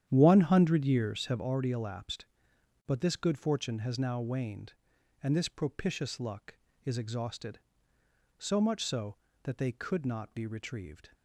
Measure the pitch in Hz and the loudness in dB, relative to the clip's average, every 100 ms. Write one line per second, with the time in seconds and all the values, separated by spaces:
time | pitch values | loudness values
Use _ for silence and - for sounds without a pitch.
0 | _ 131 156 202 160 185 165 165 139 127 | _ 8 10 8 8 6 6 4 2 2
1 | 107 101 - 120 123 135 131 120 107 95 | 0 -4 -4 -4 -2 -2 -2 -4 -6 -10
2 | - - - _ _ _ _ _ - 131 | -12 -14 -16 _ _ _ _ _ -6 -2
3 | 175 - 175 143 156 147 - 113 120 120 | -2 0 -2 0 0 -2 -2 -4 -4 -2
4 | 131 123 117 131 117 98 101 _ _ _ | -2 -2 -4 -4 -4 -8 -14 _ _ _
5 | _ _ 139 156 170 - 147 - 190 - | _ _ 0 0 0 -4 -6 -2 -4 -4
6 | 143 - 120 101 - _ _ _ 139 120 | -6 -6 -8 -8 -14 _ _ _ -6 -4
7 | 110 120 117 - 113 110 _ _ _ _ | -4 -6 -6 -8 -12 -12 _ _ _ _
8 | _ _ _ _ - 202 214 214 - 123 | _ _ _ _ -2 2 2 0 -4 -4
9 | 104 - _ _ - 127 131 - - 185 | -6 -10 _ _ -8 -2 -4 -4 -4 -2
10 | 131 113 104 117 110 110 - 120 87 80 | -2 -4 -8 -8 -6 -8 -8 -10 -10 -14
11 | - _ | -20 _